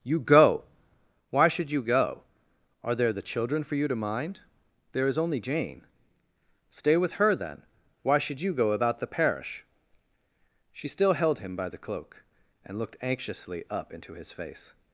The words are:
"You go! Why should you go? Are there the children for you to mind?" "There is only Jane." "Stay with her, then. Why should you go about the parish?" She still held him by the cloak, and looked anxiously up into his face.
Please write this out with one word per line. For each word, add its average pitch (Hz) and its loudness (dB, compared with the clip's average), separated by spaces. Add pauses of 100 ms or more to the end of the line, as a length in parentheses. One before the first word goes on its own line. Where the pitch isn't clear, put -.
"You 151 0
go! 143 8 (640)
Why 147 4
should 156 -2
you 147 0
go? 113 0 (600)
Are 120 -2
there 117 2
the 98 -4
children 127 -4
for 147 -6
you 143 0
to 131 -2
mind?" 113 -4 (540)
"There 131 0
is 131 0
only 160 0
Jane." 113 -6 (840)
"Stay - 2
with 175 0
her, 208 2
then. 76 -10 (380)
Why 139 4
should 139 -4
you 185 -2
go 113 4
about 117 0
the 117 -4
parish?" - -2 (1040)
She - -12
still 190 2
held 156 0
him 92 -8
by 92 -4
the 85 -10
cloak, - -10 (400)
and 98 -10
looked 113 -6
anxiously 107 -6
up 98 -6
into 82 -14
his 82 -14
face. - -12 (200)